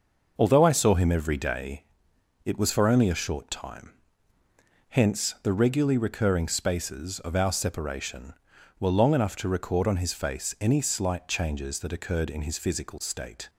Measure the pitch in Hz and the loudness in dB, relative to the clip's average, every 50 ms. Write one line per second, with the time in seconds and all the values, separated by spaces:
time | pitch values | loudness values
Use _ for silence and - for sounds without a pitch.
0 | _ _ _ _ _ _ _ - 117 95 131 143 165 170 143 - - 110 95 87 | _ _ _ _ _ _ _ 0 4 6 8 8 8 6 4 4 4 4 6 6
1 | 90 85 85 82 76 80 76 67 69 69 62 64 65 67 69 - _ _ _ _ | 4 4 2 2 0 -2 -4 -2 -2 -4 -4 -6 -8 -10 -12 -12 _ _ _ _
2 | _ _ _ _ _ _ _ _ _ - 98 - 107 - - 117 104 107 120 127 | _ _ _ _ _ _ _ _ _ -6 -2 0 0 0 2 4 4 6 6 6
3 | 117 95 82 - - - 80 71 - _ - - - - - - - - _ _ | 4 4 2 -2 -2 -4 -6 -6 -6 _ -12 -12 -12 -14 -14 -16 -18 -20 _ _
4 | _ _ _ _ _ _ _ _ _ _ _ _ _ _ _ _ _ _ - 135 | _ _ _ _ _ _ _ _ _ _ _ _ _ _ _ _ _ _ 2 4
5 | 110 104 101 - - - - _ - 113 95 95 117 127 131 143 147 139 135 123 | 4 4 2 0 -6 -6 -6 _ -2 -2 2 4 2 2 2 0 0 2 2 0
6 | 113 101 - - 113 101 92 87 82 80 - - - 95 90 87 - - - 67 | 0 -2 -2 0 2 2 4 2 0 -2 -4 -2 -2 -2 -2 -2 -4 -8 -10 -10
7 | 76 92 95 - - 85 82 92 95 95 92 - - 87 - 92 76 73 69 69 | -10 -10 -10 -8 -8 -2 0 0 0 0 0 -2 -4 -4 -4 -4 -6 -6 -6 -8
8 | - - - 62 62 71 - _ _ _ _ - - _ _ _ 98 92 92 98 | -8 -10 -12 -12 -16 -18 -20 _ _ _ _ -20 -20 _ _ _ 0 2 4 4
9 | 113 139 156 139 107 92 - - - 95 92 87 - - 87 90 92 110 101 90 | 4 4 4 2 0 0 -2 -4 -2 -2 -2 -2 -2 -2 0 0 2 2 0 0
10 | 87 82 - - - 73 67 67 - - - _ 104 110 139 151 131 - - - | -2 -4 -4 -4 -6 -6 -6 -6 -8 -10 -8 _ 0 2 2 2 0 -2 -4 -2
11 | 98 90 90 85 - - - - 90 78 76 71 69 69 69 - - 80 82 80 | -2 -2 -2 -4 -6 -8 -4 -2 -2 -2 -2 -4 -6 -8 -8 -8 -6 -8 -8 -8
12 | - - 90 82 80 71 73 78 76 76 76 - - 98 78 - 73 - - 76 | -4 -4 -2 -2 -2 -2 -4 -6 -6 -6 -8 -4 -4 -4 -4 -4 -8 -10 -12 -10
13 | - - - - 67 60 - - - - _ | -10 -8 -8 -8 -10 -12 -14 -18 -18 -18 _